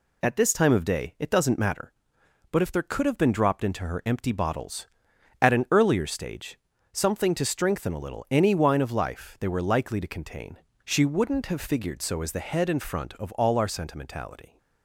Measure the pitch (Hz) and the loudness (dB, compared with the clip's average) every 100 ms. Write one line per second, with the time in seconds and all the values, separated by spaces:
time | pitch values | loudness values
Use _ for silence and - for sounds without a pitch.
0 | _ _ 123 - 233 - 160 113 85 82 | _ _ -2 2 0 4 6 6 4 -2
1 | 62 _ - 196 143 117 104 - - _ | -4 _ 0 2 2 2 0 -2 -12 _
2 | _ _ _ _ _ 160 180 180 - - | _ _ _ _ _ -2 0 -2 -4 -2
3 | 277 240 147 101 104 - 104 92 85 87 | -2 2 2 4 2 2 -4 -4 -6 -4
4 | 113 123 131 101 80 78 - - - _ | -2 -2 -2 -2 -2 -2 -8 -12 -14 _
5 | _ _ _ _ 127 120 - 190 220 107 | _ _ _ _ 4 4 4 4 4 2
6 | 76 - 64 55 - - _ _ _ - | 0 -6 -10 -10 -14 -18 _ _ _ -2
7 | 190 208 190 170 143 - 185 196 - 76 | -2 2 0 0 -2 0 0 0 -2 -6
8 | 69 58 - 139 196 185 147 139 127 113 | -8 -12 0 4 4 6 4 4 2 0
9 | 71 60 - - 98 90 90 117 - 107 | -2 -4 -18 -6 -4 -2 2 0 0 -6
10 | 90 87 78 76 50 - _ _ - - | -6 -10 -10 -12 -14 -16 _ _ -4 0
11 | 143 160 240 277 - 170 - 143 92 71 | 2 2 0 -2 -4 -8 -2 -4 -4 -8
12 | - 85 82 90 - 160 180 151 - 85 | -6 -4 -4 -6 -4 -2 0 -2 -4 -6
13 | 65 - 92 - 117 117 104 - 80 76 | -8 -10 -10 0 2 2 0 -4 -8 -10
14 | 67 - 53 50 - _ _ _ | -12 -10 -12 -16 -20 _ _ _